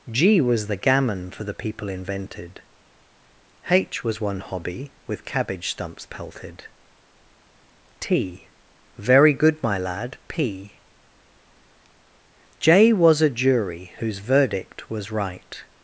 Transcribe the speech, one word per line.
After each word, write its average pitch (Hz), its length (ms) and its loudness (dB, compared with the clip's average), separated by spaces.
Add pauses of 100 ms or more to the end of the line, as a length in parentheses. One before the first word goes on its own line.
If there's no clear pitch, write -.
G 160 320 4
was 117 260 2
the 104 100 -2
Gammon 110 540 0
for - 120 -12
the 101 100 -6
people 107 340 -6
invented, 95 720 -8 (1080)
H 185 340 0
was 110 160 -2
one 101 200 -2
Hobby 92 540 -8 (120)
with - 200 -8
cabbage 98 440 -4
stumps - 400 -10
pelted. 87 560 -14 (1300)
T. 98 480 -2 (500)
Very 135 360 6
good, 151 280 2
my 104 160 0
lad. 92 400 -6 (100)
P. 101 520 -6 (1800)
J 214 340 6
was 165 280 6
a 151 80 4
Jury, 113 680 0
whose 107 200 -4
verdict 110 680 0
was 107 220 -6
right. 98 520 -6 (200)